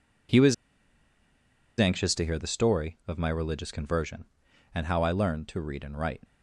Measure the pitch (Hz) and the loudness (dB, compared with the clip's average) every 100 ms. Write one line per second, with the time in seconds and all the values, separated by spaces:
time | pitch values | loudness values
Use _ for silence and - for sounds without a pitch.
0 | _ _ - 123 135 120 _ _ _ _ | _ _ 4 6 6 4 _ _ _ _
1 | _ _ _ _ _ _ _ - 95 87 | _ _ _ _ _ _ _ 2 2 2
2 | 92 - 82 80 85 - 117 92 80 - | -2 -2 -2 -4 -6 0 2 2 -2 -10
3 | - 82 82 80 80 76 73 - 73 82 | -10 -4 -2 -2 -2 -4 -6 -8 -2 -2
4 | 76 85 - _ _ _ _ - 80 85 | -2 -10 -18 _ _ _ _ -6 -2 0
5 | 85 90 101 78 76 95 76 69 69 73 | 2 2 0 -2 -6 -8 -8 -8 -10 -4
6 | 80 - - _ | -4 -4 -16 _